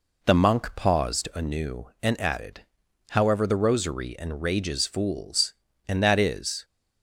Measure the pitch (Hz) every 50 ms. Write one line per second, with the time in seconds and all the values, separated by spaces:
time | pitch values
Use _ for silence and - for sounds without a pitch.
0 | _ _ _ _ _ - 95 87 92 101 113 120 - - - - - 98 87 78
1 | 67 60 57 - - - - 85 80 76 73 78 78 69 64 60 60 - _ _
2 | - 110 117 - 101 80 65 - - - - - _ _ _ _ _ _ _ _
3 | _ _ - 107 107 107 107 101 107 98 104 98 104 113 127 117 90 85 69 65
4 | 64 62 58 - 82 82 76 71 80 85 92 104 95 90 73 71 - - - 98
5 | 101 101 82 60 50 - - - - - _ _ _ _ _ _ _ - 95 95
6 | 101 104 104 101 104 87 58 50 - - - - - _ _ _ _ _ _ _